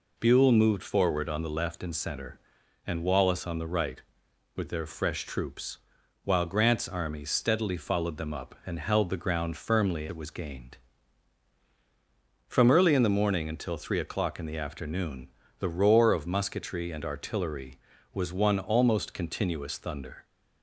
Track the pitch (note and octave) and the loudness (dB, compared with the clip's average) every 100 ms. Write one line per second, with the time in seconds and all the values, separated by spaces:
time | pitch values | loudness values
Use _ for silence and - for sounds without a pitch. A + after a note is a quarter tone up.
0 | _ _ A#2 B2+ C3+ A2+ A2 G2 - G2+ | _ _ 4 6 8 6 6 2 0 2
1 | F2+ D2+ D2+ D2+ D#2+ D2+ E2+ - F2+ D#2 | 2 2 -2 -2 -2 -2 -4 -4 -6 -4
2 | E2+ C#2 C2 - _ _ _ _ - E2+ | -6 -6 -10 -14 _ _ _ _ -6 -2
3 | E2+ F#2+ F#2+ F2+ - E2 E2 F2 D2 C2 | 2 4 4 2 -4 -4 -2 -2 -2 -6
4 | _ _ _ _ _ - D#2+ E2+ D#2 - | _ _ _ _ _ -8 -4 -4 -6 -2
5 | F2+ D2+ - - D2+ - - - _ _ | -2 -2 -6 -4 -6 -8 -12 -14 _ _
6 | _ _ - F2+ F2 G2 A2+ A2+ - F2+ | _ _ 0 0 2 2 2 2 -2 -4
7 | D#2+ D2+ D2 - - A2 G#2+ F2 - F2+ | -4 -6 -6 -2 0 0 0 -4 -2 0
8 | E2+ D#2 D#2 C#2+ C2+ - - E2+ D#2 G#2+ | 0 -4 -6 -6 -8 -12 -8 -6 2 2
9 | F#2 F2+ F#2+ E2+ E2+ D#2+ - A2+ G2+ E2 | 2 -2 0 0 -2 -6 0 2 2 0
10 | D2+ D#2+ D#2 - D2+ C2 B1 - _ _ | -4 -6 -8 -8 -8 -8 -12 -20 _ _
11 | _ _ _ _ _ _ _ _ _ _ | _ _ _ _ _ _ _ _ _ _
12 | _ _ _ _ _ - A#2+ D3+ F#3 C#3+ | _ _ _ _ _ 4 6 6 6 4
13 | A2+ G2+ G#2 F#2+ D#2 D#2+ - D#2+ - F#2 | 4 4 2 0 -2 -6 -6 -6 -2 -2
14 | D#2+ - E2+ - D#2+ D#2 D2 - D2+ F2 | -2 -2 -2 -4 -6 -4 -6 -6 -6 -4
15 | E2+ C2 B1+ _ _ _ F#2 E2 G#2 A2+ | -4 -6 -14 _ _ _ -4 2 6 6
16 | A2+ F2+ D2+ F#2+ G2+ F#2+ - F2 F2 D#2 | 6 2 0 -2 -2 -6 -6 -6 -6 -6
17 | D2+ D2+ - G#2+ E2+ D2 C2 - _ _ | -6 -6 -4 -4 -2 -4 -10 -16 _ _
18 | _ G2 F2 F#2 G#2 G2+ - A2+ B2 G#2+ | _ -6 -4 2 2 2 2 4 4 2
19 | - - E2+ - F#2+ D#2 C#2+ - F2 D2 | -2 -6 -6 -2 -2 -2 -6 -8 -6 -8
20 | C2 - _ _ _ _ | -8 -14 _ _ _ _